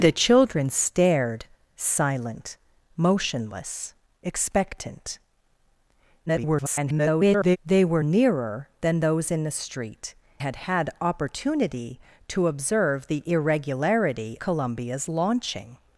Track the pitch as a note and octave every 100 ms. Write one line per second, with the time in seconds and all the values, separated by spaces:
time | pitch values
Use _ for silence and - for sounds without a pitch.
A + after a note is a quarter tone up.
0 | E3 - - B3 C4 D#3+ C3+ - - -
1 | F3+ D#3 A#2+ A2+ - - _ - - -
2 | C#3+ C3+ A#2 A2+ - - _ _ _ -
3 | E3+ G3 - B2+ A2 F#2+ - - - _
4 | _ _ F3+ - - G3+ F#3+ - - -
5 | - - _ _ _ _ _ _ _ _
6 | _ _ - D#3+ D3 D3+ C#3 D3 C#3+ D3+
7 | D3+ D#3+ G3+ G3+ F3+ F3+ D#3 F#3+ F3+ E3
8 | D3+ F#3 C4 D#3 A2+ G#2+ C#3+ _ E3 E3
9 | D#3+ D#3+ D#3 E3 D#3 - - C3+ A2 -
10 | - - _ _ C#3 B2 - F3+ D3+ -
11 | E3+ F3 C#3+ - C#4 D#4 F#3+ B2 A#2 B2
12 | - - - F#3+ F3 C#3+ C#3 G#3+ E3 C#3
13 | - D3+ - E3+ D3+ D3+ C#3 C3 D#3 A3+
14 | F3+ A2 A2 A2+ - E3 B2 A#2+ A#2+ C3
15 | - D#3+ F#3 B3 - G2 G#2 B2 _